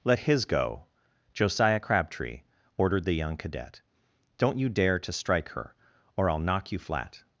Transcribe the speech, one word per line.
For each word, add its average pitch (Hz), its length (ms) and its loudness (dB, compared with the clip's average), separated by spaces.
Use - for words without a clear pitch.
"Let 120 160 4
his 143 260 2
go, 62 400 -2
Josiah 107 460 2
Crabtree!" 80 640 -2
ordered 95 280 2
the 90 80 2
young 80 240 -2
cadet. 67 440 -10
"Don't 127 200 0
you 131 120 -2
dare 92 300 2
to - 120 -8
strike - 380 -2
her, - 260 -12
or 95 120 2
I'll 78 100 0
knock 92 320 -2
you 92 80 -6
flat!" - 440 -8